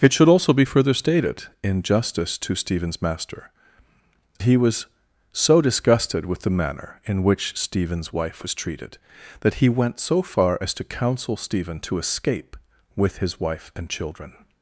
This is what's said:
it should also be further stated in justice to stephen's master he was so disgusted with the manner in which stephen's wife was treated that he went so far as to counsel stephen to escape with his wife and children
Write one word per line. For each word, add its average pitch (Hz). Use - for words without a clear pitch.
it 139
should 160
also 180
be 135
further 135
stated 156
in 95
justice -
to -
stephen's 87
master -
he 123
was 120
so 240
disgusted 117
with 90
the -
manner 82
in 95
which 95
stephen's 85
wife 82
was -
treated -
that 107
he 127
went 120
so 180
far 90
as 95
to 101
counsel 123
stephen 85
to 90
escape -
with 98
his 90
wife 80
and 85
children -